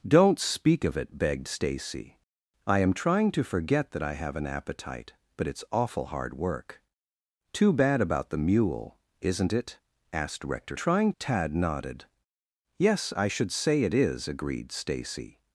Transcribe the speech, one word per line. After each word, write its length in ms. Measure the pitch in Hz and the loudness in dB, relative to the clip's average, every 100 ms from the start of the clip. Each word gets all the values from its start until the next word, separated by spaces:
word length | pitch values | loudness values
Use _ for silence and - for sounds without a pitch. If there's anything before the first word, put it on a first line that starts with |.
| 101 | 8
"Don't 320 | 156 196 165 | 8 8 6
speak 440 | - - - 165 | 0 2 4 4
of 140 | 82 71 | 2 -2
it," 200 | 64 - | -6 0
begged 300 | 80 69 65 | 0 0 -6
Stacy. 680 | - 71 67 - 67 53 _ _ _ _ _ - | -4 -2 -2 -8 -10 -12 _ _ _ _ _ 0
"I 120 | 98 | 4
am 140 | 95 | 4
trying 380 | 95 170 190 214 | 2 0 2 2
to 120 | 165 | 0
forget 480 | 127 92 82 143 143 | -2 -4 0 0 0
that 120 | 78 | -6
I 100 | 73 | -6
have 220 | 71 76 | -4 -6
an 120 | 73 71 | -4 -4
appetite, 680 | 71 - 71 - 62 - _ _ - | -6 -8 -10 -10 -12 -14 _ _ -6
but 100 | 76 | -6
it's 160 | - - | -6 -6
awful 360 | 113 120 - 65 | -2 -2 -4 -6
hard 260 | 71 62 | -6 -6
work." 480 | 64 90 67 - - _ _ _ _ _ _ _ | -4 -4 -4 -10 -20 _ _ _ _ _ _ _
"Too 180 | - 208 | 2 4
bad 300 | 135 135 139 | 6 4 4
about 280 | 90 76 - | 2 0 -2
the 80 | 76 | 0
mule, 600 | 78 107 101 60 57 _ _ _ | 2 4 2 -2 -8 _ _ _
isn't 320 | 92 92 92 | -4 0 0
it?" 260 | 113 - - _ _ _ | 0 -4 -18 _ _ _
asked 320 | 80 73 - | -6 -6 -6
Rector 320 | 71 65 - | -6 -6 -8
trying. 380 | 69 - 185 214 - | -4 0 2 2 0
Tad 340 | - 113 80 | -2 0 0
nodded. 520 | 80 87 71 67 64 - _ _ _ _ _ _ _ | 0 0 -2 -6 -12 -16 _ _ _ _ _ _ _
"Yes, 360 | 196 214 - - | 2 2 -2 -2
I 100 | 101 | -2
should 240 | - 101 | 0 -2
say 320 | - - 151 | -2 0 2
it 100 | 101 | 2
is," 360 | 127 107 64 - | 2 2 0 -6
agreed 420 | 69 71 64 60 | -6 -4 -6 -8
Stacy. 680 | - - 65 58 - - _ _ | -8 -6 -6 -6 -10 -12 _ _